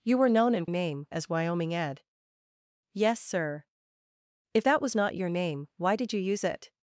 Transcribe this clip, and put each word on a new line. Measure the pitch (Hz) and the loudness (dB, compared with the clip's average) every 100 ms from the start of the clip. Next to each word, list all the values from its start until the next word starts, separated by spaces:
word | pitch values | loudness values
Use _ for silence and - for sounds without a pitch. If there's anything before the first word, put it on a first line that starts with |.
'You | 226 254 | 2 4
were | 262 | 6
known | 220 240 | 6 4
in | 226 170 | 2 -2
name | 175 175 143 143 | -2 -2 -6 -6
as | 160 - | -8 -2
Wyoming | 165 165 175 165 | -2 0 -2 -2
Ed?' | 170 156 135 _ _ _ _ _ _ _ _ _ | -2 -4 -8 _ _ _ _ _ _ _ _ _
'Yes, | 196 214 233 | 0 0 0
sir.' | - 185 156 147 _ _ _ _ _ _ _ _ _ | -4 -4 -4 -6 _ _ _ _ _ _ _ _ _
'If | 226 | 0
that | 269 294 | 2 2
was | 269 | 2
not | 220 202 | 0 -2
your | - 180 | -2 -4
name, | 175 170 143 143 _ | -2 -2 -4 -10 _
why | 180 | 0
did | 208 240 | 0 -2
you | 208 | -2
use | 185 202 | -2 -2
it?' | 180 - - _ _ | -2 -4 -14 _ _